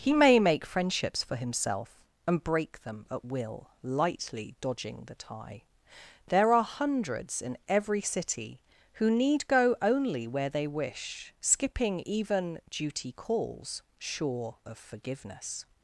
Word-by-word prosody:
He 280 - +4
may 280 -5 +10
make 170 -8 +4
friendships 185 0 0
for - - -6
himself 120 -1 -3 0.2
and 170 -1 +2
break 160 0 -2
them 110 -2 -11
at 130 -1 -7
will, 120 -3 -7
lightly 130 -4 -2
dodging 115 - -6
the - - -15
tie. - - -13 0.6
There 210 +6 +6
are 235 -1 +7
hundreds 280 -4 -2
in 125 +1 -7
every 205 +1 +2
city 130 - -3 0.4
who 220 -1 +2
need 265 +6 +3
go 250 -3 +6
only 230 - +1
where 140 +3 -2
they 150 +1 -2
wish, 150 0 -6
skipping 235 - +3
even 195 -4 -2
"duty 145 -4 -5
calls," 225 - -4
sure 120 -7 -4
of 115 +1 -13
forgiveness. 115 -3 -9
165 Hz, 135 wpm, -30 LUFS, -, 0.6 s, may